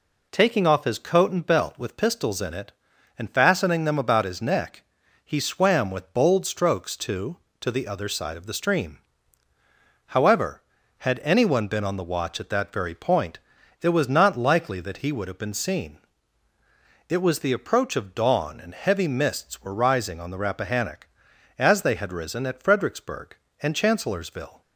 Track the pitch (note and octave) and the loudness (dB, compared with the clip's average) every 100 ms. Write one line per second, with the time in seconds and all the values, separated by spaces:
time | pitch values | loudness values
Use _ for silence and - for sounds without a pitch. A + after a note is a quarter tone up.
0 | _ _ _ - A3+ G#3+ E3+ D3 C3 A2 | _ _ _ 4 4 6 4 4 2 -4
1 | - E3+ F#3+ F3+ D#3 D#3+ D#2+ - B2 - | 2 4 4 0 0 0 0 -6 -10 -2
2 | A3+ - B2 F#2+ F2+ E2+ - _ _ _ | -2 0 -4 -4 -6 -8 -12 _ _ _
3 | _ - A2 C3+ C#3 F3+ F#3 E3 D#3 D3+ | _ -12 -2 6 6 6 2 2 0 0
4 | A#2+ A2+ F#2+ F2+ A#2 F3 E2 - _ _ | 2 2 2 -4 -2 -2 -4 -14 _ _
5 | _ _ _ D3+ - - F#3+ E3 G2+ F#2+ | _ _ _ -4 -4 0 2 4 0 -4
6 | - B2 D#3 F#3+ - - E3+ G#2 - - | -4 2 4 4 0 0 0 0 -4 -10
7 | - F#2 G#2+ F3 _ _ - A#2+ - G2+ | -6 -4 -4 -10 _ _ -4 -4 -6 -8
8 | G#2 - D#2 E2 G2 - - F#3+ E2 C#2 | -6 -6 -6 -8 -10 -4 -2 -2 -4 -12
9 | _ _ _ _ _ _ _ _ _ _ | _ _ _ _ _ _ _ _ _ _
10 | _ B2+ D#3+ A3 D2+ - _ _ _ _ | _ 2 4 2 0 -8 _ _ _ _
11 | C3 B2+ D3 G#3 A3+ B2+ G#2 G#2+ G2+ G2 | -4 -4 2 2 4 2 0 -2 -2 -6
12 | F2 F2 E2+ - - G2+ G2+ G#2 F2 E2 | -4 -4 -4 -8 -4 -4 -4 -6 -6 -6
13 | - F3 F2 - _ _ _ _ E3+ E3+ | 0 0 0 -10 _ _ _ _ 0 2
14 | B2+ C#3+ G3 B2+ B2 E3 E3 F#2 F2+ F#2+ | 2 4 4 4 2 2 0 -8 -8 -6
15 | C#3 C#3 F2+ F#2 G#2+ G#2 - F#3 D#2+ D#2 | -4 -4 -6 -6 -8 -6 -4 -4 -6 -14
16 | _ _ _ _ _ _ _ _ _ _ | _ _ _ _ _ _ _ _ _ _
17 | _ F3 F3+ D3 C#3 A#2+ - A#3+ C4 - | _ 2 2 2 0 -2 2 0 2 -4
18 | G2+ - A#2 A#2 D2+ D2 E2+ - - G3 | -6 0 2 2 0 -12 -16 -4 -2 0
19 | F3 B2+ C#3+ - - - F#2+ G2+ B2 C3 | 0 0 -2 -2 -12 -12 -8 0 2 2
20 | G2+ E2 F2 F#2 G2+ - G2+ B2 G2+ - | -2 -10 -10 -4 -4 -4 -2 -2 -2 -8
21 | - _ _ _ _ - C#3 G3+ D3+ A2 | -20 _ _ _ _ 2 4 4 0 -2
22 | G2 F2 D#2+ A#2+ C3 - - G3+ E3+ - | -4 -6 -6 -6 -6 -2 2 2 2 -6
23 | - D2 - - _ _ D3+ D#3 G#3+ A3+ | -12 -12 -14 -20 _ _ -4 0 0 0
24 | - F2+ D#2+ F2 D2+ - _ | -2 -6 -6 -10 -12 -16 _